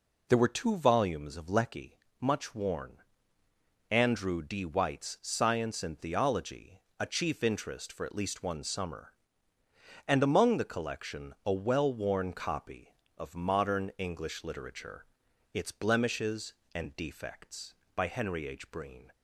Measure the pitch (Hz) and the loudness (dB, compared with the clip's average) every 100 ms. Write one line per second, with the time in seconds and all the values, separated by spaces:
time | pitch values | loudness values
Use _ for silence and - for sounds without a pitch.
0 | _ _ _ 123 117 - 233 202 135 117 | _ _ _ 6 6 4 -2 4 6 6
1 | 98 78 73 76 80 104 117 76 64 _ | 4 -2 -8 -10 0 0 0 -8 -14 _
2 | _ _ 127 143 - 113 98 80 65 60 | _ _ -2 -2 -4 -2 -2 -2 -6 -16
3 | _ _ _ _ _ _ _ _ _ 110 | _ _ _ _ _ _ _ _ _ 4
4 | 123 113 92 87 76 101 90 76 87 71 | 4 2 0 -2 -2 -6 0 0 0 -2
5 | - - - - 113 113 113 - 87 78 | -12 -12 -8 2 2 2 -2 -4 -6 -6
6 | 85 90 139 101 - 58 57 - _ _ | -4 0 2 0 -4 -14 -16 -20 _ _
7 | 107 - 170 143 117 101 - 67 - - | -6 -2 -2 2 0 0 -4 -10 -12 -8
8 | 82 101 98 - 92 78 71 - 90 58 | -6 -4 -4 -4 -4 -4 -6 -4 -4 -6
9 | - _ _ _ _ _ _ _ - - | -16 _ _ _ _ _ _ _ -20 -14
10 | - 139 139 165 240 190 101 92 78 67 | 2 4 6 6 6 4 0 -4 -4 -6
11 | - 73 71 - - 95 101 131 143 120 | -8 -10 -10 -6 0 0 2 2 2 2
12 | 101 98 92 - - 73 - 64 - _ | 2 2 0 -4 -4 -4 -6 -18 -20 _
13 | _ - 78 85 90 98 98 98 95 - | _ -12 -10 -4 2 4 4 0 -2 -6
14 | 90 82 80 - 82 73 64 - - 50 | -6 -4 -6 -6 -8 -8 -10 -12 -14 -14
15 | - _ _ _ _ 98 - - 104 117 | -18 _ _ _ _ -6 -6 -2 2 4
16 | 120 - 110 110 - _ _ 85 80 71 | 2 0 -2 -4 -8 _ _ -8 -8 -6
17 | 78 - - - - - - _ _ - | -8 -8 -12 -12 -16 -14 -14 _ _ -2
18 | 92 - 104 85 71 67 - 85 69 64 | -2 -2 -4 -4 -6 -10 -10 -10 -12 -16
19 | 62 _ | -20 _